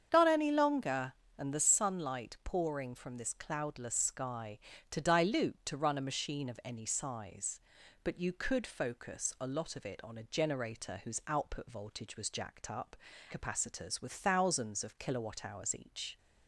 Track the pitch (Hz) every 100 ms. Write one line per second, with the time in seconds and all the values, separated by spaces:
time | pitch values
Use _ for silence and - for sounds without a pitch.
0 | _ 330 330 311 302 294 294 285 151 135
1 | 131 - _ - 139 147 - - 208 185
2 | 143 131 110 - - 185 165 143 127 123
3 | 135 123 113 - - 151 151 147 120 -
4 | - - 127 120 110 107 - - _ -
5 | 160 170 175 302 170 - - 139 151 143
6 | 135 - - 143 131 110 123 117 110 -
7 | 143 117 101 101 - - _ - - -
8 | - 175 180 180 - 262 220 - 131 120
9 | - - - - 131 139 165 131 101 92
10 | - 113 110 - 156 135 113 110 - 95
11 | 120 110 - 147 - - - 117 107 -
12 | 113 - 101 - 98 - - 113 - -
13 | - - - - 120 - 233 - 175 -
14 | 127 - 202 185 185 139 110 101 110 _
15 | - 123 110 - 104 101 - - - -
16 | - - _ _